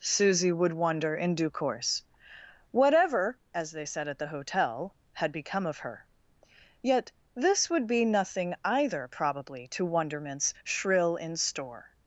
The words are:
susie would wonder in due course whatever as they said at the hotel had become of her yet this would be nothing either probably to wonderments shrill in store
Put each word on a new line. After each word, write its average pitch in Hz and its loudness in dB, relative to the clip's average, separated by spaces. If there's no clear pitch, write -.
susie 185 4
would 170 2
wonder 160 0
in 175 0
due 156 0
course 120 -4
whatever 269 4
as 160 -4
they 156 -8
said 147 -6
at 143 -6
the 147 -6
hotel 147 -2
had 156 -2
become 165 -4
of 151 -4
her - -10
yet 254 2
this 359 2
would 320 2
be 233 4
nothing 190 0
either 202 0
probably 139 -4
to - -2
wonderments 151 -2
shrill 175 2
in 165 -6
store 131 -6